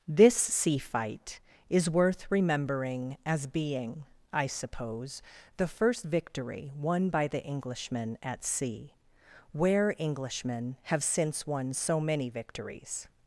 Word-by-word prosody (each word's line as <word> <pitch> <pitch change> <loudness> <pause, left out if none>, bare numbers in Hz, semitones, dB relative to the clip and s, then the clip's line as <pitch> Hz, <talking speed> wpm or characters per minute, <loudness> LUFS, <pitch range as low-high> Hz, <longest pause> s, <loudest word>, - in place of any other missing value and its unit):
This 215 +10 +10
sea 165 - +4
fight 115 -4 -5 0.3
is 180 -1 +4
worth 180 +2 +3
remembering 140 -7 0
as 160 -2 0
being, 140 -2 -4 0.3
I 150 -2 +2
suppose, 120 0 -7 0.4
the 185 - +1
first 225 +3 +1
victory 150 -4 -4
won 175 +5 +1
by 155 -4 +2
the - - -5
Englishmen 125 -4 -5
at 125 -2 -6
sea, 135 +1 -2 0.6
where 195 +5 +3
Englishmen 130 -4 -4
have 160 -3 0
since 155 -1 +1
won 130 -3 -3
so 160 +3 +2
many 155 -5 -1
victories. 115 -1 -8
145 Hz, 120 wpm, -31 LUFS, 130-170 Hz, 0.6 s, This